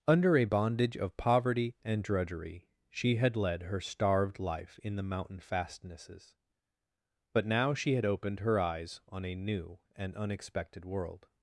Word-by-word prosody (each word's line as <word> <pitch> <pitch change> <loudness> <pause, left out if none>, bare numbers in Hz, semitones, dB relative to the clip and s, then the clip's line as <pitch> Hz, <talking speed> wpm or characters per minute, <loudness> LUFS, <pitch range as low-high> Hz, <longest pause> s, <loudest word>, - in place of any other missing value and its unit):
Under 170 +2 +8
a 125 -5 +7
bondage 115 +3 +2
of 95 -2 -4
poverty 120 0 +3
and 110 -2 -1
drudgery 90 -3 -3 0.2
she 120 - +2
had 125 0 +3
led 90 -5 0
her 95 +2 -4
starved 100 0 +1
life 90 0 -6
in 105 -1 -5
the 100 - -3
mountain 95 0 -6
fastnesses; 90 0 -7 1.0
but - - +3
now 120 +6 +3
she 140 -1 +2
had 120 -4 +1
opened 100 0 -1
her 110 0 +3
eyes 85 -1 -3
on 95 0 -8
a 90 0 -5
new 95 -2 -5 0.2
and 95 -2 -6
unexpected 105 -4 -6
world. 90 -2 -6
100 Hz, 160 wpm, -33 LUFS, 90-115 Hz, 1.0 s, Under